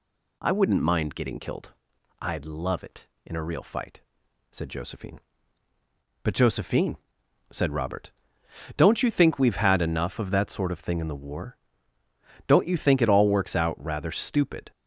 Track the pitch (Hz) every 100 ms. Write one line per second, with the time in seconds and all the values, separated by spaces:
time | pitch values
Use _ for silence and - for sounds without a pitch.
0 | _ _ _ _ - 196 - 92 76 87
1 | 76 - 71 58 - 50 - _ _ _
2 | _ _ 87 80 76 78 90 87 - -
3 | _ _ - 82 80 80 - - - -
4 | _ _ _ _ _ - 71 67 62 -
5 | - - _ _ _ _ _ _ _ _
6 | _ _ 110 107 120 - 92 127 185 -
7 | _ _ _ _ _ - 85 73 67 -
8 | - _ _ _ _ - - - 165 233
9 | 240 - 165 - 131 98 104 95 85 82
10 | 87 - 95 98 104 - 92 87 - 87
11 | 80 71 69 73 120 _ _ _ _ _
12 | _ _ _ - - 139 110 123 - 135
13 | 110 101 104 101 95 87 82 - 78 76
14 | 80 - - 147 139 55 - _